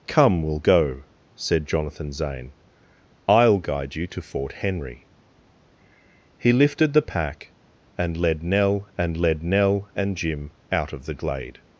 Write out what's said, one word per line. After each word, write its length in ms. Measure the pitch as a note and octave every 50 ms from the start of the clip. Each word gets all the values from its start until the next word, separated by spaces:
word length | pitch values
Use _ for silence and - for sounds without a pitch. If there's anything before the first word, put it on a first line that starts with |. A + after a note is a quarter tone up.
| _
"Come, 360 | - - D#3 C#3+ A#2+ F#2 E2+ D#2
we'll 160 | D#2 D2+ D#2
go," 440 | - G2+ F#2 F2 D#2 C#2 B1+ C2+ C#2 _ _ _ _ _ _
said 320 | - - - F2 D#2+ D2+
Jonathan 440 | - - D#2+ D2+ D2+ - - D#2+ D2
Zane. 420 | C#2 C#2+ D#2+ C#2+ C#2 C2 B1 C2+ - _ _ _ _ _ _ _ _ _ _ _ _ _ _
"I'll 320 | - G#2 A2+ A#2+ A#2 G#2 F#2+
guide 360 | E2+ - C#2+ C#2+ C#2 C#2+ -
you 120 | D#2+ F2
to 140 | F2+ - F#2
Fort 320 | E2+ - - C2+ C#2 - -
Henry." 540 | - - G2 F#2+ E2+ C#2+ B1+ A#1+ A#1+ _ _ _ _ _ _ _ _ _ _ _ _ _ _ _ _ _ _ _ _ _ _ _ _ _ _ _
He 140 | _ - B2
lifted 420 | A#2+ B2 C#3+ C#3+ - - D#3+ D3+ C#3+
the 80 | D3+
pack, 520 | - - - F2+ D#2 C#2+ C#2 _ - _ _ _ _ _ _ _ _ _ _
and 200 | - F2 E2+ E2
led 240 | E2 E2+ E2 D#2+ D2+
Nell 480 | E2 F2 F#2+ G2+ G2+ G2 G2+ G2+ G2+ _ _
and 200 | - F2 E2+ E2
led 240 | E2 E2+ E2 D#2+ D2+
Nell 480 | D#2+ E2+ F#2+ G2+ G2+ G2 G2+ G2+ G2 _ _
and 220 | - G2 G2+ F#2+
Jim 340 | E2+ E2+ D#2+ D#2 D2 D2 D2 _ _ _ _
out 220 | F#2+ E2+ D2 - -
of 140 | C#2 C2+
the 80 | D#2 D2+
glade. 460 | C#2+ D#2+ D2+ C#2 C2+ B1 B1 - - _ _ _